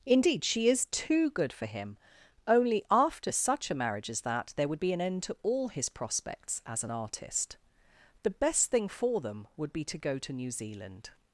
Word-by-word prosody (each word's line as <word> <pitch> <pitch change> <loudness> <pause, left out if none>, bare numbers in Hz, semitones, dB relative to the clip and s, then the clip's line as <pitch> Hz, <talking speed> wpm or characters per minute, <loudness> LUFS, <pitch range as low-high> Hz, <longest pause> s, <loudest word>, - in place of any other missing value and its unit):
Indeed, 260 +4 +5
she 230 0 +3
is 245 0 +5
too 320 0 +2
good 140 - -1
for 110 - -7
him; 105 -2 -9 0.5
only 230 -2 +5
after 290 +5 +4
such 265 +3 +2
a - - -1
marriage 115 -4 -3
as 115 -2 -2
that, 120 0 -3
there 145 -1 +1
would 155 +1 -5
be 185 0 +1
an 175 -1 -2
end 185 0 -2
to - - -5
all 260 0 0
his 140 - -2
prospects - - -4
as 115 0 -2
an 115 - -8
artist. 115 -2 -4 0.6
The 220 - +1
best 285 +11 +3
thing 235 -6 +2
for 240 +2 -1
them 105 - -9
would 150 -1 -6
be 160 -2 -5
to 175 - -6
go 145 -4 -3
to 140 - -8
New 125 -1 -6
Zealand." 105 -3 -9
155 Hz, 200 wpm, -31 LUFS, -, 0.6 s, Indeed